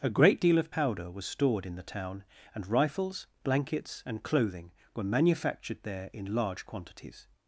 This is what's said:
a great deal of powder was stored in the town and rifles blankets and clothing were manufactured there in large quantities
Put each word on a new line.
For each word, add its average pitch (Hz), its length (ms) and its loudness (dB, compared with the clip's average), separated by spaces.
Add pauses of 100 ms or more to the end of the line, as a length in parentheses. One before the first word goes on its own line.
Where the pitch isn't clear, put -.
a 139 60 2
great 143 320 6
deal 175 160 6
of 160 140 0
powder 104 420 -2
was 95 140 -8
stored 113 400 0
in 87 100 -6
the 87 80 -10
town 95 400 -8 (300)
and 98 140 -6
rifles 151 600 0 (160)
blankets 139 600 -2
and 113 180 -6
clothing 92 480 0 (240)
were 110 80 -4
manufactured 147 800 0
there 95 300 -6
in 101 220 -6
large 107 300 -2
quantities - 600 -14 (200)